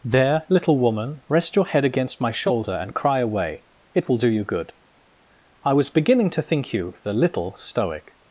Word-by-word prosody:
'There, 130 +5 +3
little 175 -6 +4
woman, 120 +4 -1
rest 165 +3 +2
your 195 -2 +4
head 145 -7 +2
against 130 -1 -1
my 120 -3 0
shoulder 115 -1 -1
and - - -6
cry 140 -2 +1
away; 110 -4 -3 0.3
it - - 0
will 125 - +3
do 120 +1 +2
you 110 -2 +1
good. - - -5 0.9
I 140 - +2
was 140 0 +3
beginning 200 +5 +4
to 160 - -1
think 150 -3 -3
you 90 0 -4
the 105 - -4
little 170 +11 0
stoic.' - - -4
135 Hz, 190 wpm, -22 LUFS, 120-160 Hz, 0.9 s, little